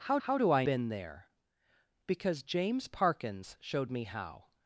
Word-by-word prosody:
How 275 +2 +4
how 265 +2 +2
do 230 - +5
I 135 -2 +6
been 125 -4 +1
there. 90 -8 -9 0.8
Because 180 -4 0
James 185 - -1
Parkins 120 - -1
showed 135 -4 -3
me 120 -2 -3
how." 100 - -9
140 Hz, 155 wpm, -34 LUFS, 115-185 Hz, 0.8 s, I